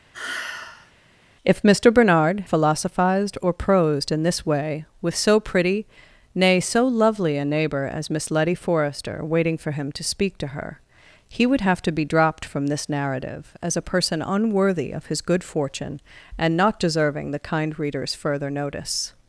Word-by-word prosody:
If - - +3
Mister 210 +3 +7
Bernard 195 -5 +5
philosophized 185 +5 +1
or 180 -1 +2
prosed 165 -6 +1
in 155 0 0
this 175 +1 0
way, 150 0 -2 0.2
with 170 -1 -3
so 215 0 +5
pretty, 195 +1 0 0.5
nay, 185 -1 +5
so 235 +7 +2
lovely 220 - +2
a 145 - -3
neighbor 145 -2 -1
as 155 -1 -7
Miss 155 0 -3
Letty 155 +3 +2
Forrester 155 -4 -2
waiting 165 0 0
for 155 0 -6
him 145 0 -6
to 170 - -9
speak 195 +3 -1
to 150 - -6
her, 145 +3 -11 0.5
he 240 - +1
would 275 +2 +2
have 185 -2 +2
to 180 - 0
be 155 -1 -2
dropped 160 +1 +2
from 140 -1 -4
this 150 0 -3
narrative 140 0 -5
as 170 0 -2
a 170 - -1
person 170 -2 0
unworthy 195 - 0
of 160 - -10
his 155 -1 -3
good 175 +1 0
fortune, 140 -1 -6 0.4
and 165 0 +1
not 210 +4 +3
deserving 155 -6 0
the 145 - -5
kind 155 0 -4
reader's 145 -4 -4
further 145 -2 -4
notice. 145 0 -4
160 Hz, 165 wpm, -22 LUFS, 150-185 Hz, 0.5 s, Mister